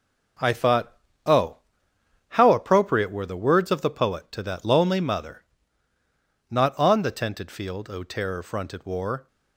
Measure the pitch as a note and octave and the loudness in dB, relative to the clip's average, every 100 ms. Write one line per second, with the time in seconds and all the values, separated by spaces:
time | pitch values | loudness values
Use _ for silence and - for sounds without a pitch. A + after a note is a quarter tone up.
0 | _ _ _ _ B2+ A#2 B2 A#2+ - _ | _ _ _ _ -2 0 2 2 -2 _
1 | _ _ - D3 E2+ - _ _ _ _ | _ _ 2 2 2 -8 _ _ _ _
2 | _ _ _ - A#3+ B2+ - F#3+ G3 A#2+ | _ _ _ 4 6 6 4 2 4 0
3 | G2+ G2+ F#2+ F#2 A2+ F3 F#3 E3+ D3+ - | 0 -4 -8 -4 2 2 2 -4 -4 -2
4 | A2+ E2+ _ - G2+ F#2 G#2+ C#3 F3+ F#3+ | -2 -2 _ -10 -8 -8 2 2 4 -2
5 | D#3 F#2+ D#2 - _ _ _ _ _ _ | -2 -4 -6 -18 _ _ _ _ _ _
6 | _ _ _ _ _ A#2+ C3+ - D#3 A3 | _ _ _ _ _ 0 0 2 2 2
7 | C#3+ - A2 G2+ G2 - F#2+ F#2 G#2+ F#2+ | 0 -4 -6 -6 -12 -10 -8 -8 -10 -12
8 | F2+ - G2 F2+ - G#2+ F2+ F#2 F#2+ F#2 | -8 -6 -6 -6 -6 -8 -8 -12 -8 -6
9 | F#2+ C3+ _ _ _ | -4 -8 _ _ _